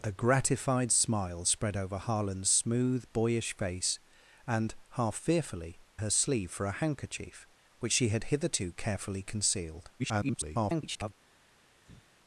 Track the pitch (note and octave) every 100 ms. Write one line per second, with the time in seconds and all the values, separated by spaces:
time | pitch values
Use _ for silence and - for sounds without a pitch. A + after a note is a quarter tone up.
0 | A2 G2 A#2 C3+ - C3 - B2+ B2 -
1 | - A2 F2+ E2+ F2 - G#2+ G2+ F#2+ G2
2 | A#2+ G#2+ G2+ F#2+ F#2+ - A2+ A#2+ B2+ B2+
3 | - A2+ A#2 A#2 - - F#2+ F2+ - -
4 | - - - - - A2+ A2 - - -
5 | A2+ - - E3 - F2+ E2 - - -
6 | G#2+ - - B2+ F2+ - G2+ F#2+ D#3+ C#3+
7 | G2+ - - - - - _ - A#2 -
8 | A#2+ A2 - D3 E3 - F2+ - A2+ G2
9 | - G2 F#2+ G#2+ G2 G#2 D#2+ E2 - -
10 | B2+ G#2+ C3 A#2+ D2+ D#2+ G#2 E3 - -
11 | A2+ - _ _ _ _ _ _ - -
12 | _ _